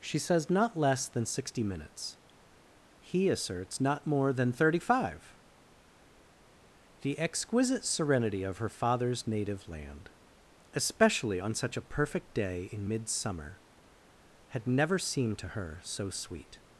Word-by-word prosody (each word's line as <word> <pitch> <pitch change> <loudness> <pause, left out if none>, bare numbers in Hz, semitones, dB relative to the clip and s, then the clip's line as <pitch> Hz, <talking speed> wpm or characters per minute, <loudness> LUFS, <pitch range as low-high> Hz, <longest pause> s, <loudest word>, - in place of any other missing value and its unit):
She - - -2
says, 155 +1 +2
not 205 +3 +4
less 135 -3 +3
than 115 -2 -3
sixty 125 0 -2
minutes. 90 -8 -7 0.8
He 185 +1 +1
asserts, 95 0 -2
not 140 +4 +1
more 140 -2 +3
than 125 -1 +2
thirty 160 +6 +4
five! 245 +8 0 1.6
The 140 +1 -2
exquisite 240 +9 +2
serenity 120 - +2
of 95 -1 -5
her 110 -1 -3
father's 125 0 0
native 105 -3 -3
land, 70 -3 -13 0.6
especially 125 - +4
on 105 +4 -3
such 125 0 -2
a - - -4
perfect 150 +5 -3
day 95 -3 -3
in 105 -2 -6
midsummer, 110 -7 -3 0.9
had - - -7
never 155 +9 +4
seemed 130 - 0
to 105 - -9
her 90 -6 -8
so 100 -2 -5
sweet. - - -9
125 Hz, 130 wpm, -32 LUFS, 100-155 Hz, 1.6 s, not